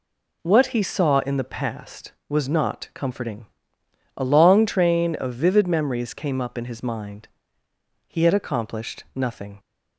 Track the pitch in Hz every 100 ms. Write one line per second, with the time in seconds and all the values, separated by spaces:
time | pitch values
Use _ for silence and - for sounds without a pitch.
0 | _ _ _ _ 170 208 262 233 196 -
1 | 160 139 139 139 127 - 131 131 - -
2 | - _ _ 151 135 160 117 - - -
3 | 135 - 117 107 110 _ _ _ _ _
4 | _ - 131 147 170 202 220 - 175 170
5 | 170 165 127 120 165 202 180 165 147 120
6 | 120 - 143 131 123 120 120 110 123 113
7 | 101 101 - _ _ _ _ _ _ _
8 | _ - 165 196 - 135 110 110 113 -
9 | - 131 127 - 104 101 _ _ _